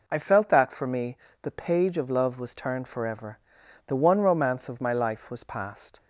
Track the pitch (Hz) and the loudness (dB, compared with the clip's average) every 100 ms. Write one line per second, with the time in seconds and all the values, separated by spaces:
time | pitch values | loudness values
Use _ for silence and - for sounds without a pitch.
0 | _ 156 - 202 214 147 127 - 131 127 | _ -6 4 4 6 4 4 -2 -4 -4
1 | 120 123 - _ 143 - - 175 185 175 | -4 -8 -20 _ -12 -8 -2 0 2 -2
2 | 131 127 127 123 120 - 135 127 127 123 | -2 0 0 -2 -10 -6 -6 -6 -8 -6
3 | 113 110 107 104 _ _ - - - 135 | -6 -6 -12 -16 _ _ -20 -20 -6 2
4 | 160 196 196 170 135 127 - 123 123 120 | 4 4 4 2 0 -2 -8 -6 -2 0
5 | 117 110 - 120 - 113 98 98 - - | 0 -4 -10 -14 -10 -10 -10 -12 -16 -18